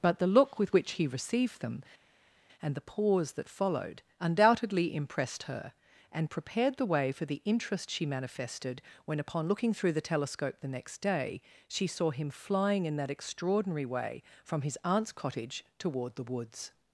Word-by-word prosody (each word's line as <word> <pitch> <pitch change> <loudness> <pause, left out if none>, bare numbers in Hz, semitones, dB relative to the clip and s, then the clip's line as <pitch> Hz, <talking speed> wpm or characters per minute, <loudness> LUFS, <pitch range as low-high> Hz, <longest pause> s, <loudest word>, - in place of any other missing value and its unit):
But 175 -2 +5
the 180 - +3
look 270 +8 +7
with 205 -3 +1
which 190 - +5
he 175 -3 +1
received 225 - 0
them, - - -6 0.8
and 150 -2 -1
the 150 - -9
pause 195 -8 +2
that - - -7
followed, 195 -5 -2 0.2
undoubtedly 195 0 +6
impressed 140 -4 -2
her, - - -8 0.4
and 160 -1 -1
prepared 240 +10 0
the 260 - +1
way 145 - +3
for 150 +4 -5
the 145 -2 -4
interest 210 -2 0
she 170 - 0
manifested 130 -1 -5 0.2
when, 155 -1 -2
upon 160 +2 -2
looking 220 +3 +3
through 185 -4 +2
the 155 - +1
telescope 145 -3 -2
the 140 - -6
next 125 -1 -8
day, 200 -4 0 0.3
she 190 -2 0
saw 160 0 +1
him 150 0 -4
flying 200 +2 +1
in 155 -2 -1
that 140 -1 -2
extraordinary 175 +1 -1
way 125 0 -4 0.2
from 160 -2 -2
his 145 0 -3
aunt's 210 +5 +2
cottage 130 -3 -6
toward 130 -9 -3
the 130 - -6
woods. 125 +1 -7
165 Hz, 175 wpm, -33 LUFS, 140-200 Hz, 0.8 s, look